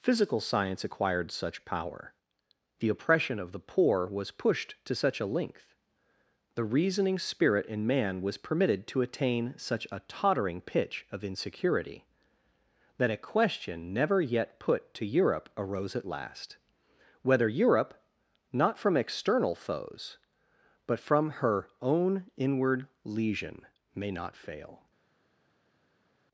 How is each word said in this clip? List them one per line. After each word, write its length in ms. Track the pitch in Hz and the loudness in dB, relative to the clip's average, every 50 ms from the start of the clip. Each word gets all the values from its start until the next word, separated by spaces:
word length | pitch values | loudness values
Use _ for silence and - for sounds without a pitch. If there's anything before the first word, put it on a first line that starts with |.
Physical 380 | - - 247 226 214 - 131 110 | 4 4 4 4 4 2 2 -2
science 440 | - - - 107 98 95 95 - - | -2 0 2 2 2 0 -2 -4 -6
acquired 480 | 101 - - 104 95 90 90 87 85 | -10 -4 -2 0 0 2 0 -2 -4
such 320 | - - - 85 - - _ | -6 -6 -6 -6 -6 -8 _
power, 520 | - 92 85 82 85 - - - - _ _ _ _ _ _ _ _ _ _ _ _ _ _ | -6 -4 -4 -4 -6 -8 -10 -16 -20 _ _ _ _ _ _ _ _ _ _ _ _ _ _
the 100 | 117 110 | 0 0
oppression 480 | 104 - - - 165 160 - - 120 | 0 0 4 2 4 4 4 -2 -4
of 140 | 104 90 87 | -6 -6 -8
the 80 | 92 95 | -10 -12
poor 480 | - - - - 180 135 101 92 90 | -14 -2 2 4 6 6 4 4 2
was 240 | 95 101 101 101 - | -2 -2 -4 -4 -6
pushed 420 | - - - 233 - - - - - _ _ | -10 0 0 0 0 0 -4 -10 -14 _ _
to 120 | - 120 | -6 -4
such 260 | - - 139 - - | 0 0 0 0 0
a 60 | 110 | -4
length, 500 | 98 117 170 165 - - - _ _ _ _ _ _ _ _ _ _ _ _ _ _ _ _ _ _ _ | -2 -2 -2 -4 -6 -10 -18 _ _ _ _ _ _ _ _ _ _ _ _ _ _ _ _ _ _ _
the 80 | - 117 | -4 -2
reasoning 560 | 104 117 143 175 196 185 202 196 190 190 180 | 2 2 2 2 2 2 2 2 2 0 -2
spirit 460 | - - - _ 175 135 104 101 - | -4 -8 0 _ 4 4 4 4 2
in 200 | - 110 107 107 | -2 -4 -2 2
man 360 | 113 135 139 110 98 92 92 | 2 2 4 2 0 -2 -2
was 160 | 92 98 - | -2 -4 -4
permitted 500 | - - - 165 165 190 147 104 92 104 | -4 -6 -4 2 2 4 4 2 0 -2
to 140 | - - 131 | -4 -2 -2
attain 580 | 123 120 - - 139 127 120 117 117 123 - - | -2 -2 -2 -2 0 0 0 0 -2 -4 -6 -10
such 300 | - - 120 110 - - | -6 -4 -4 -4 -4 -8
a 80 | 98 95 _ | -10 -12 _
tottering 540 | - - - - 196 190 139 104 92 85 90 | -14 -8 0 2 2 2 2 0 -2 -4 -6
pitch 440 | - - - 160 101 - - - - _ | -10 -2 0 0 0 0 -6 -14 -12 _
of 140 | - 98 104 | -12 -8 -6
insecurity, 800 | 98 95 - - - - - - 180 151 95 78 73 - - _ _ _ _ _ _ _ _ _ _ _ _ _ _ _ _ _ _ _ | -6 -8 -6 -8 -10 -8 -2 0 0 0 0 -2 -4 -12 -16 _ _ _ _ _ _ _ _ _ _ _ _ _ _ _ _ _ _ _
that 140 | - 127 117 | 0 0 0
a 60 | 110 | 0
question 760 | - - - - 214 226 196 - - - - 85 85 82 90 95 | -2 -6 -2 2 2 2 2 0 -6 -8 -8 -8 -8 -8 -4 0
never 280 | 110 143 165 196 196 | 0 0 2 2 0
yet 360 | 165 120 120 113 107 - _ | 2 2 2 0 0 -2 _
put 360 | _ - - 139 98 - _ _ | _ 0 0 0 0 0 _ _
to 120 | - 113 | -8 -6
Europe 440 | 101 113 170 190 117 85 78 - - _ | 0 2 2 4 4 2 0 -6 -10 _
arose 400 | - 101 98 98 95 101 95 - | -6 -6 -4 -4 -4 -6 -4 -6
at 100 | 123 - | -6 -6
last, 480 | 95 80 71 64 53 - - - - - _ _ _ _ _ _ _ _ _ _ _ _ _ | -6 -8 -8 -8 -12 -14 -16 -18 -18 -18 _ _ _ _ _ _ _ _ _ _ _ _ _
whether 280 | - 127 131 120 120 110 | 2 4 4 6 4 2
Europe, 440 | 107 151 233 247 147 107 131 - - _ _ _ _ _ _ _ _ _ _ _ - | 4 4 4 6 6 4 2 -2 -8 _ _ _ _ _ _ _ _ _ _ _ 0
not 260 | 123 156 208 220 - | 2 2 2 2 0
from 160 | - 208 175 | 0 2 2
external 580 | 135 110 - - - - - 226 262 165 92 85 | 2 0 0 -6 -4 0 2 2 2 2 0 -2
foes, 640 | - - - 87 69 52 - - - - - - _ _ _ _ _ _ _ _ _ _ _ _ _ _ | -4 -4 -6 -6 -6 -6 -10 -14 -14 -16 -16 -16 _ _ _ _ _ _ _ _ _ _ _ _ _ _
but 140 | - 120 - | -4 -4 -4
from 400 | - - 151 147 156 151 135 - | 2 2 4 4 4 0 -2 0
her 260 | 135 117 104 98 - - _ _ | 2 2 2 2 -2 -6 _ _
own 500 | 127 127 151 170 180 190 196 190 185 - _ | 0 0 2 2 2 0 0 -2 -4 -10 _
inward 500 | - 131 135 139 131 131 131 131 127 131 _ _ _ _ | -2 0 0 0 2 2 0 0 -2 -4 _ _ _ _
lesion 640 | 110 107 110 110 110 101 90 - 80 - - - - _ _ _ _ _ | -6 -2 0 0 0 0 -2 -6 -8 -12 -16 -20 -20 _ _ _ _ _
may 180 | 98 101 101 95 | -8 -6 -6 -6
not 240 | 85 87 87 - | -6 -8 -8 -10
fail. 480 | - - - 78 73 71 69 78 - _ _ _ _ _ _ _ _ _ _ _ _ _ _ _ _ _ _ _ _ _ _ _ _ _ _ _ _ _ _ | -12 -14 -12 -12 -12 -14 -16 -20 -20 _ _ _ _ _ _ _ _ _ _ _ _ _ _ _ _ _ _ _ _ _ _ _ _ _ _ _ _ _ _